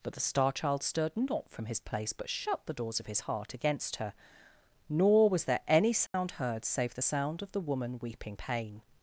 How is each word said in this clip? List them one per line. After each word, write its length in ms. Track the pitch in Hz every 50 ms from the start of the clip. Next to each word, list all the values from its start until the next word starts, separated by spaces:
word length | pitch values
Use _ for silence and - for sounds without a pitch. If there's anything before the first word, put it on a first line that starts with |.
| -
But 100 | 117 -
the 60 | -
Star 320 | - - - 139 131 135
Child 320 | 131 - - 143 143 139 -
stirred 320 | - - 165 156 160 _
not 340 | 220 254 277 226 151 - _
from 160 | - - 117
his 140 | 110 120 -
place, 340 | _ - - 107 110 107 -
but 160 | - - -
shut 320 | - - - 415 403 - _
the 80 | - 147
doors 260 | - 117 113 113 -
of 80 | 110
his 140 | - 107 -
heart 320 | - - 127 107 104 - -
against 440 | 123 - 147 151 - - - -
her, 160 | - 110 104 - - - - - - - - _ _ _ _ _ _ _ -
nor 400 | 147 156 185 202 214 220 220 208
was 140 | 190 165 -
there 160 | - 123 - -
any 260 | - 156 160 196 233 226
sound 380 | - - - - 185 180 180
heard 340 | - - 135 123 113 110 -
save 300 | - - - 123 120 -
the 80 | -
sound 420 | 127 - 147 143 139 147 160 165 202
of 80 | -
the 100 | - 202
woman 380 | 175 147 139 131 123 120 123 117
weeping 380 | - 120 113 - - 113 104
pain. 480 | - - - 123 117 113 107 104 107 - _ - _